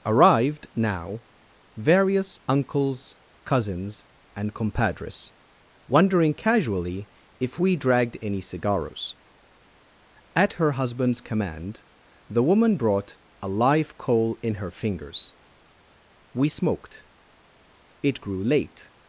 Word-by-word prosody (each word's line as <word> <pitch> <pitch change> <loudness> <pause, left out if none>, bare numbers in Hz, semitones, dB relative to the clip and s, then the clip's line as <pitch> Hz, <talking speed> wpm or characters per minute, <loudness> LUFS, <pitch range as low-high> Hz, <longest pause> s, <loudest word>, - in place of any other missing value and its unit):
Arrived 120 +6 +5
now 105 -2 -3 0.6
various 190 - +3
uncles, 135 0 -1 0.3
cousins, 105 -6 -2 0.3
and 105 +1 -5
compadres, 110 -2 -3 0.5
wondering 160 +2 +5
casually 100 - 0 0.3
if 130 +6 -5
we 185 0 +3
dragged 125 -4 +2
any 100 -3 -3
cigarros. 95 +2 -4 1.2
At 200 +4 +4
her 155 -3 +2
husband's 125 -2 -1
command, 100 -4 -5 0.5
the 120 +3 +2
woman 205 - +5
brought 100 -4 -1 0.2
a 95 - -6
live 140 +10 +2
coal 115 -3 +1
in 115 -2 -2
her 95 -4 -7
fingers. 90 -9 -4 1.0
We 135 +4 +2
smoked. - - -3 1.0
It 140 -4 0
grew 95 -2 -5
late. - - -1
120 Hz, 100 wpm, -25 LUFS, 100-150 Hz, 1.2 s, Arrived